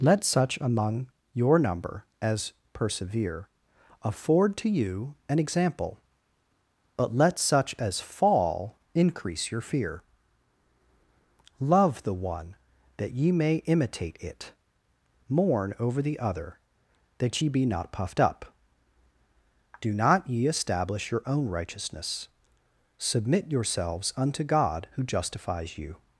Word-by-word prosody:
Let 195 +8 +7
such 130 -4 +3
among 120 -1 -1 0.2
your 130 +7 +6
number 90 - -2 0.2
as 110 -1 -1 0.2
persevere 95 -4 -3 0.5
afford 165 - +3
to 225 - -1
you 120 - -2
an 150 +4 +3
example: 175 +2 -1 1.0
but - - 0
let 155 +8 +5
such 135 -2 +3
as 105 -7 -2
fall 105 - +2 0.2
increase 150 - +1
your 115 +1 -3
fear. - - -4 1.6
Love 175 - +5
the 105 - -1
one 90 -1 -7 0.4
that - - -4
ye 145 +8 +2
may 160 -2 +3
imitate 125 - 0
it; - - -12 0.8
mourn 135 - +2
over 120 +4 0
the 150 +1 -2
other, 110 -6 -5 0.6
that 125 +4 0
ye 155 - +3
be 135 -2 +2
not 115 - -2
puffed - - -6
up. - - +2 1.3
Do 110 - -1
not 140 - +4
ye 120 +2 0
establish 100 - -1
your 115 - -2
own 140 0 0
righteousness; 85 -3 -5 0.7
submit 150 - +1
yourselves 100 -7 -1
unto 135 +3 -1
God 155 0 +1
Who 130 - -2
justifies 85 -9 -4
you. - - -10
125 Hz, 120 wpm, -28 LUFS, 105-155 Hz, 1.6 s, Let